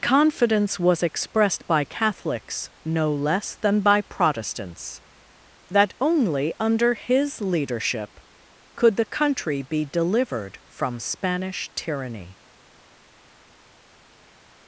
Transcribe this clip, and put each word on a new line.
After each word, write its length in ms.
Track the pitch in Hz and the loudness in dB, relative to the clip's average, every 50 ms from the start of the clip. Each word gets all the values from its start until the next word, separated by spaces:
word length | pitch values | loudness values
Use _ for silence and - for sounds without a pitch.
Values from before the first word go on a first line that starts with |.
Confidence 760 | - - 254 277 302 311 - - 247 214 220 208 208 196 - - | 2 4 4 4 4 4 4 2 2 2 4 2 2 0 0 2
was 240 | 175 180 175 - 175 | 4 4 4 4 0
expressed 640 | 165 - - - - - 220 214 196 - - - | -2 -2 -4 -8 -2 2 2 2 2 0 -4 -2
by 180 | - 165 151 147 | 0 0 0 0
Catholics 840 | - - - 226 214 - - - 165 127 110 - - - - - - - - - | -2 -4 -2 -2 -2 -2 -2 -4 -4 -4 -4 -6 -8 -10 -10 -10 -12 -14 -10 -6
no 300 | 160 160 165 156 151 147 | -2 0 0 0 0 0
less 420 | 143 143 147 165 208 - - - | 0 0 0 0 0 -2 -6 -8
than 260 | - - 202 208 214 | -2 0 2 2 4
by 200 | 190 202 202 208 | 4 4 4 4
Protestants 1000 | 202 - - - 185 156 147 113 110 - - - 104 90 85 - - - - - - - - - - - - - - - - - - - | 2 -4 -2 2 2 2 2 0 -6 -8 -8 -8 -10 -10 -10 -12 -12 -14 -14 -16 -20 -20 -20 -20 -20 -20 -20 -20 -20 -20 -20 -20 -16 0
that 240 | 180 202 208 202 - - | 2 2 2 2 0 -2
only 520 | 254 311 339 320 240 185 147 135 139 160 - - | 0 2 2 2 2 2 2 0 -2 -2 -2 -2
under 360 | 220 220 226 214 240 240 233 | 0 0 2 2 2 0 0
his 440 | - - - 247 269 285 285 - - | -2 -2 0 2 2 2 -2 -4 -4
leadership 800 | 214 190 180 160 143 127 123 113 - - - 113 104 - - - - - - - - - - - - - - | -2 0 0 0 0 -2 -4 -4 -4 -4 -4 -4 -6 -8 -12 -20 -20 -20 -20 -20 -20 -20 -20 -20 -20 -20 -2
could 220 | - 247 233 196 | 4 4 4 4
the 100 | 226 220 | 4 -2
country 560 | - - - 202 196 180 - - 160 143 139 | -2 0 0 0 0 0 0 -2 -2 -2 -2
be 220 | 131 - 160 151 151 | -4 -2 -2 -2 -2
delivered 760 | 143 - 170 165 175 196 233 254 - - 113 101 98 - - - | 0 0 0 2 2 2 0 0 0 -4 -6 -6 -6 -12 -16 -20
from 340 | - - - 151 127 120 117 | -20 -4 -4 -2 -2 -2 -4
Spanish 720 | - - - - - 185 180 180 185 190 185 - - - _ | -6 -8 -6 -2 -2 -2 -2 -2 -4 -6 -6 -8 -10 -8 _
tyranny. 640 | - - - 147 139 131 123 113 104 87 90 95 - - - - - - - - - - - - - - - - - - - - - - _ - _ - - - - _ _ - - _ - - - - - _ - - - - - - | -8 -6 -6 -6 -4 -6 -8 -8 -10 -12 -14 -18 -20 -20 -20 -20 -20 -20 -20 -20 -20 -20 -20 -20 -20 -20 -20 -20 -20 -20 -20 -20 -20 -20 _ -20 _ -20 -20 -20 -20 _ _ -20 -20 _ -20 -20 -20 -20 -20 _ -20 -20 -20 -20 -20 -20